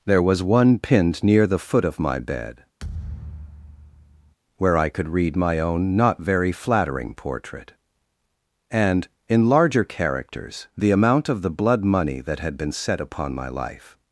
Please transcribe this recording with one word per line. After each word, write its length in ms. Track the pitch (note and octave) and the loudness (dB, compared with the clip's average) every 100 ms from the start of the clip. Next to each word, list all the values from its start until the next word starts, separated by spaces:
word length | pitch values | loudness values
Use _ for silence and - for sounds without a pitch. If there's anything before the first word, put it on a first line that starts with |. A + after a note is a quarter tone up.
There 180 | - F#2+ | 2 2
was 180 | F2+ F#2 | 4 2
one 380 | F#2 A#2 B2 A#2 | 2 4 4 4
pinned 420 | - A#2 E2+ E2 | 2 4 4 2
near 240 | G#2 G#2+ | 4 4
the 140 | G#2 F#2 | 4 0
foot 260 | - A#2+ | 0 0
of 140 | F2+ D2+ | 0 -2
my 180 | D2+ C2 | -4 -4
bed, 460 | A#1+ B1+ A1+ A#1 _ _ - - - - - - - - - - - - - _ _ _ _ _ | -6 -8 -10 -14 _ _ -12 -10 -10 -12 -14 -16 -18 -20 -20 -20 -20 -20 -20 _ _ _ _ _
where 200 | F#2+ E2 | 2 2
I 140 | D#2 | 0
could 200 | - D#2 | -2 -2
read 260 | F2 E2+ F2+ | 0 0 0
my 240 | F2 E2 | 0 0
own 360 | E2 E2+ F#2 F#2+ | -2 -2 0 2
not 220 | A#2 F2 | 2 0
very 340 | E2 F#2 F2+ | -2 0 0
flattering 640 | F2 A#2+ A2+ D#2+ C2 A1+ | -4 -2 0 0 -4 -10
portrait 600 | - D2 B1+ - C#2+ - _ _ _ _ _ _ _ _ _ _ | -10 -10 -10 -12 -16 -18 _ _ _ _ _ _ _ _ _ _
and, 360 | A2+ G2+ F#2 - _ _ | 0 2 0 -2 _ _
in 180 | A2+ A2+ | 2 4
larger 360 | C#3+ E3 B2 | 4 4 2
characters, 840 | G2 - D#2+ C2+ B1+ - - - - - | -2 -2 -2 -2 -8 -14 -12 -16 -16 0
the 140 | G#2 | 2
amount 380 | G2 A2+ C#3 D3+ | 4 4 2 0
of 140 | A2+ | -4
the 100 | F2 | -4
blood 320 | D2+ G#2+ A#2+ G2 | 0 0 2 2
money 340 | F#2+ D2+ C2 | 2 0 -4
that 200 | C2+ D2 | -6 -6
had 180 | E2 C2+ | -6 -4
been 140 | D2 | -6
set 280 | - - F2 | -4 -6 -4
upon 340 | D2 - C#2+ | -6 -6 -6
my 140 | C2 C2 | -6 -8
life. 480 | B1+ B1 B1+ - _ _ | -8 -8 -12 -20 _ _